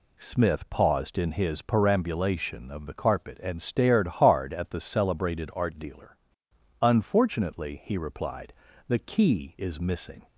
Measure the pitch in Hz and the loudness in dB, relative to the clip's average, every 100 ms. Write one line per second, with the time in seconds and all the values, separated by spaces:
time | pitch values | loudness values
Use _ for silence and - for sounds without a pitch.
0 | _ _ - 127 110 76 - - 90 71 | _ _ -4 2 2 2 -4 0 2 2
1 | 69 - 85 80 90 78 - 110 101 98 | -2 -2 -2 0 -2 -2 -2 2 4 2
2 | 85 82 95 90 - - 64 73 73 - | 0 -2 -2 -2 -4 -8 -10 -10 -10 -2
3 | 117 101 - - 90 85 - - 123 117 | 0 0 -4 -10 -8 -8 -4 0 4 4
4 | 87 - 135 71 69 82 90 82 - 110 | 2 4 6 6 0 -6 -6 -6 -4 -2
5 | 98 82 90 82 78 90 87 80 78 - | 0 0 -2 -2 -6 -4 -6 -6 -12 -12
6 | - _ _ _ _ _ _ _ 120 117 | -20 _ _ _ _ _ _ _ 4 4
7 | 104 202 247 - 87 80 73 73 - 98 | 4 2 2 0 -4 -4 -8 -8 -4 -4
8 | 78 - 78 65 69 - _ - - 120 | -4 -6 -6 -6 -14 -20 _ -20 -4 -4
9 | - - 202 95 69 - 92 76 87 87 | 0 2 4 2 -2 -8 -6 -4 -2 -4
10 | - 78 - | -6 -16 -20